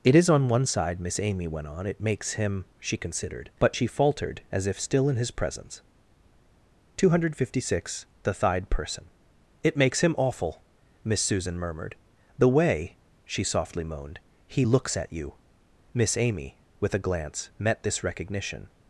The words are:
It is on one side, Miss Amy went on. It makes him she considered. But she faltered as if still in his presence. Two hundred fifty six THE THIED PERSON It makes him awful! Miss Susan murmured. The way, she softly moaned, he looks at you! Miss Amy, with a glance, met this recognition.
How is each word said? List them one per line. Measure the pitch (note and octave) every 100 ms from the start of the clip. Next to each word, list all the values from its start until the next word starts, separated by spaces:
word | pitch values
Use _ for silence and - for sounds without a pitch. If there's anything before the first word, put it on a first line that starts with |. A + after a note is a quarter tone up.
It | B2
is | D3+ F3+
on | D3 C3
one | A#2
side, | C3 G#2 E2 F2+
Miss | F2 -
Amy | G#2 F#2+ E2+
went | D#2 D2
on. | D#2
It | G2 -
makes | G#2+ G#2 -
him | - G#2+ G2 - _
she | - A2+
considered. | F2 - - A#1+ - _
But | A#2+
she | - A#2
faltered | - C#3+ C#3+ - - -
as | G2 G2
if | F#2+
still | - C3+ C#3
in | A#2+
his | A#2+
presence. | - D2 - - - _ _ _ _ _ _ _ _ _ _ _ -
Two | F#3+
hundred | E3+ E3 D#3
fifty | B2 B2+ - F2+
six | - - - _
THE | -
THIED | F#2+ G2+ F#2 G2
PERSON | - D2+ - - _ _ _ _ _
It | D#3 C#3+
makes | C3 -
him | E3+ D#3
awful! | C3 - E2+ - _ _ _ _
Miss | A2+ G#2
Susan | - G2+ F2+ F2
murmured. | F2 D#2+ F#2 - _ _ _ -
The | B2+
way, | C3+ E3 E2 - _ _ _
she | - -
softly | F#2 G2 E2 F2
moaned, | D#2+ D2+ C#2+ - _ _ _
he | -
looks | A#2+ B2+ - G2
at | -
you! | E2 C#2+ - _ _ _ _ _
Miss | B2 A2 -
Amy, | A#2+ F#2+ C2+ _ _ _
with | G2+
a | G2+
glance, | F#2 E2+ D2 - - -
met | G#2 -
this | G#2+ -
recognition. | F2+ - F2 G2 - G#1+ - _